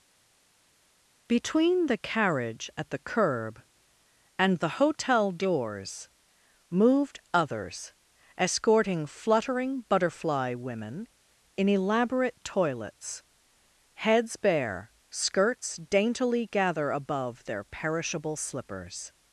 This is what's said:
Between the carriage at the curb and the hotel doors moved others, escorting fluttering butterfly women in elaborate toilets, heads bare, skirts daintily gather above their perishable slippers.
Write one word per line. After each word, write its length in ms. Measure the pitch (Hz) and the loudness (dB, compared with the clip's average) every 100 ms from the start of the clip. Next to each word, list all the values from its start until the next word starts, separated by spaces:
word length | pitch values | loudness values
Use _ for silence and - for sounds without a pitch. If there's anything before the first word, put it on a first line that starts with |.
| _ _ _ _ _ _ _ _ _ _ _ _ _ | _ _ _ _ _ _ _ _ _ _ _ _ _
Between 600 | 240 - 311 339 370 320 | 0 2 2 4 4 2
the 100 | 220 | 0
carriage 720 | - 226 202 143 117 113 - - | -2 0 2 2 -2 -6 -10 -10
at 140 | 156 | -8
the 80 | 143 | -8
curb 600 | - - 185 123 110 113 _ _ _ _ _ _ _ - | -4 2 2 2 -4 -10 _ _ _ _ _ _ _ 0
and 220 | 190 180 | 2 2
the 180 | 165 - | 0 2
hotel 540 | 294 311 - 240 202 | 2 2 2 2 2
doors 760 | 170 190 160 113 104 95 - - _ _ _ _ _ _ | 0 0 0 -2 -6 -12 -14 -18 _ _ _ _ _ _
moved 480 | 175 233 269 285 - _ | 4 4 4 0 -6 _
others, 600 | 175 156 113 90 - - _ _ _ _ - | 0 0 -4 -6 -10 -16 _ _ _ _ -2
escorting 680 | 180 - - 220 208 175 147 | -2 2 4 4 4 -2 -4
fluttering 800 | - - 220 240 247 262 269 - | -6 2 2 2 -2 -2 -6 0
butterfly 680 | 196 175 - 165 139 127 | 2 2 0 -2 0 -2
women 540 | 123 127 117 107 147 233 _ _ _ _ - | -4 -6 -8 -8 -10 -14 _ _ _ _ 0
in 140 | 196 | 2
elaborate 720 | 202 185 220 240 254 254 _ | 4 2 2 2 0 -2 _
toilets, 800 | - 202 165 123 107 _ - - _ _ _ _ _ _ _ | -4 0 0 0 -8 _ -14 -14 _ _ _ _ _ _ _
heads 420 | - 220 226 226 - | -4 2 4 2 0
bare, 560 | - 160 120 90 110 _ _ | 2 2 0 -6 -10 _ _
skirts 680 | - - - 208 247 - - | -6 -2 2 2 0 -8 -12
daintily 720 | 165 196 220 233 247 240 226 | 0 2 2 0 0 0 0
gather 420 | 202 185 160 143 | 0 0 0 -2
above 560 | 135 139 143 127 117 - | -2 -4 -4 -4 -8 -8
their 180 | 104 | -8
perishable 720 | 104 - 160 160 156 170 156 156 | -8 -6 -4 -2 -4 -6 -6 -6
slippers. 800 | - 135 - 95 87 - - _ _ | -6 -8 -8 -12 -12 -14 -16 _ _